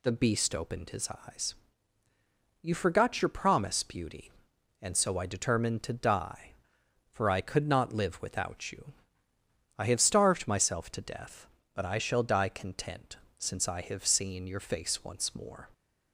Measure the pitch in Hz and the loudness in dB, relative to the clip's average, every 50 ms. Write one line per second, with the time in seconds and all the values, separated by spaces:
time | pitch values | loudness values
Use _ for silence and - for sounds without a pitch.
0 | - 127 117 - 131 113 104 - - - - 80 82 - 90 90 82 - - - | 2 0 2 4 4 4 4 2 0 0 -2 -4 -4 -6 -6 -8 -8 -10 -8 -8
1 | - - - - - - - - - - - - _ _ _ _ _ _ _ _ | -6 -6 -8 -12 -14 -18 -10 -6 -8 -8 -8 -10 _ _ _ _ _ _ _ _
2 | _ _ _ _ _ _ _ _ _ _ _ _ - 160 170 - - 180 170 208 | _ _ _ _ _ _ _ _ _ _ _ _ -4 -4 -2 2 2 4 6 6
3 | 233 247 - - - 170 - - - 190 185 135 95 92 - - - _ - 87 | 4 4 4 0 0 0 0 2 4 4 4 4 2 0 -2 -4 -4 _ -8 -8
4 | 85 76 76 73 - - - - _ _ _ _ _ _ _ _ 110 92 90 - | -8 -8 -10 -14 -16 -18 -20 -20 _ _ _ _ _ _ _ _ -10 -4 -2 0
5 | - 107 95 87 92 92 104 95 - - 117 113 117 117 113 110 - - 120 117 | 0 0 -2 -2 -4 -4 -6 -4 0 2 2 2 2 0 0 -2 -4 -6 -6 0
6 | - 117 104 92 80 - - - - - - _ _ _ _ _ _ _ _ _ | 2 4 4 4 0 -6 -12 -16 -18 -20 -20 _ _ _ _ _ _ _ _ _
7 | _ _ _ - 110 104 92 95 - - - 151 147 151 143 131 123 - 123 110 | _ _ _ 0 2 4 4 2 0 2 2 2 4 4 4 4 2 2 0 0
8 | 101 90 - - - - - 95 90 87 - - - - - - - 143 - _ | 0 0 -2 -6 -10 -6 -4 -4 -4 -4 -6 -10 -12 -12 -12 -12 -16 -18 -20 _
9 | _ _ _ _ _ _ _ _ _ _ _ _ _ _ _ - 107 107 120 117 | _ _ _ _ _ _ _ _ _ _ _ _ _ _ _ -4 0 0 4 4
10 | - - - 208 202 190 180 - - - 104 98 - - 95 85 - - - - | 4 6 6 8 6 6 6 4 0 0 2 2 2 2 0 -4 -6 -8 -10 -10
11 | - - - - - - - - - - _ _ _ _ _ - 95 90 98 113 | -8 -8 -10 -10 -12 -14 -16 -20 -20 -20 _ _ _ _ _ -6 -4 -2 -2 -2
12 | - - 123 120 120 117 110 98 98 95 - - - 95 90 - - - - - | -2 2 2 2 2 4 4 2 2 0 -2 -8 -10 -10 -8 -8 -10 -10 -10 -12
13 | - _ - - - _ _ _ - - 95 87 - - 87 90 - - 101 92 | -14 _ -20 -20 -20 _ _ _ -6 -6 -2 -2 -2 -2 -2 -6 -6 -8 -8 -4
14 | - - - - 98 95 92 92 92 90 92 98 - - - 82 85 - - - | 0 2 2 2 2 -2 -6 -8 -8 -6 -6 -8 -4 -4 -4 -4 -2 -4 -4 -4
15 | - - - - - - - - - - - - - - _ _ _ _ _ _ | -6 -12 -6 -6 -6 -6 -6 -8 -12 -12 -14 -16 -18 -20 _ _ _ _ _ _
16 | _ _ | _ _